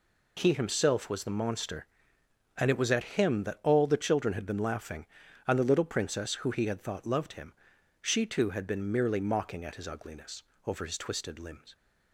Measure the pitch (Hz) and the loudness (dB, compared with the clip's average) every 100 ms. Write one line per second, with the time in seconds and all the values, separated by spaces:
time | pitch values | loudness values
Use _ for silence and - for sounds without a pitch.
0 | _ _ _ - 180 135 107 - 151 120 | _ _ _ 2 2 4 0 4 4 4
1 | - 98 - 104 113 117 - 78 - _ | 0 -4 -2 -2 -2 -2 -6 -8 -12 _
2 | _ _ _ _ _ - 131 123 123 120 | _ _ _ _ _ 0 2 2 2 2
3 | - - 190 110 101 - 151 151 147 147 | 0 2 2 2 -2 -2 4 6 6 2
4 | - 147 120 98 98 101 110 113 - 78 | 2 2 2 -2 -4 -2 -2 -4 -6 -12
5 | - - - - - 127 123 143 165 - | -12 -20 -20 -6 0 2 6 4 4 0
6 | 95 - 107 - 127 - 107 95 - 98 | -2 -4 -4 -2 -2 0 -2 -2 -6 -6
7 | 113 135 151 - 73 _ _ _ _ _ | -2 -2 -2 -12 -16 _ _ _ _ _
8 | - 226 214 - 107 92 92 98 101 117 | -2 0 0 2 0 0 -2 -2 0 2
9 | 120 104 101 107 90 87 85 - 85 76 | 2 2 2 0 -2 -10 -10 -10 -12 -12
10 | - 76 - - _ _ - 98 82 - | -12 -14 -14 -16 _ _ -6 -6 -6 -8
11 | - - - 82 82 78 - - _ _ | -6 -6 -8 -12 -14 -14 -20 -20 _ _
12 | _ | _